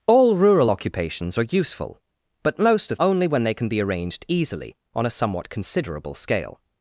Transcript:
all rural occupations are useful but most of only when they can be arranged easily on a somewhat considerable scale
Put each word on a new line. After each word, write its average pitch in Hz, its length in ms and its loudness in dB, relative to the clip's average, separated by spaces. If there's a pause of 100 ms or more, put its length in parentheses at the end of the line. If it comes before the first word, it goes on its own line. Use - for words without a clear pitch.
all 240 280 6
rural 180 360 4
occupations 87 680 -4
are 117 200 -2
useful - 420 -4 (420)
but 151 160 -2
most 220 340 2
of 104 80 -4
only 180 280 2
when 143 160 2
they 113 100 0
can 113 160 -4
be 107 120 0
arranged 90 460 -4
easily 101 480 -2 (200)
on 117 100 0
a 117 60 -2
somewhat 95 380 -4
considerable 78 680 -6
scale 82 440 -4 (220)